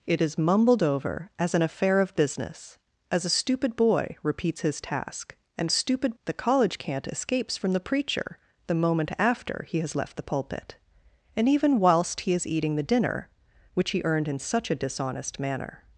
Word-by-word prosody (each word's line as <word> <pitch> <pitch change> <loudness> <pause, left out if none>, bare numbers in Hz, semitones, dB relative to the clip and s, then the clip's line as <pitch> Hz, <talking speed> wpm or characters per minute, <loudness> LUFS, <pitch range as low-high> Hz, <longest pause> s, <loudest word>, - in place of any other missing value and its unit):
It 170 0 +1
is 160 -1 0
mumbled 210 +9 +5
over 150 +3 -1
as 175 0 -1
an 175 - +4
affair 190 +4 +2
of 190 -1 +1
business, 150 -5 -2 0.3
as 180 - +1
a 175 - -2
stupid 260 +6 +2
boy 230 -4 +3
repeats 155 +2 -2
his 155 -3 -1
task, - - -6 0.2
and 165 -1 -1
stupid 255 - +2
the - - -3
college 245 -5 +2
cant 135 -5 -5
escapes 250 -3 -2
from 195 -2 -1
the 185 - +1
preacher 275 +8 -2 0.3
the 175 - 0
moment 165 -2 +1
after 240 +4 0
he 165 -4 -1
has 155 -3 -5
left - - -4
the - - -7
pulpit, - - -6 0.6
and 225 +2 +3
even 285 -3 +5
whilst 175 -2 +4
he 185 - 0
is 180 -1 0
eating 155 -1 -1
the 150 - 0
dinner 240 +10 0 0.5
which 180 - +1
he 190 -3 -1
earned 155 -1 +1
in 140 -2 -3
such 230 - -2
a - - +3
dishonest 135 -1 -5
manner. 135 -2 -5
175 Hz, 185 wpm, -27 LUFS, 155-230 Hz, 0.6 s, mumbled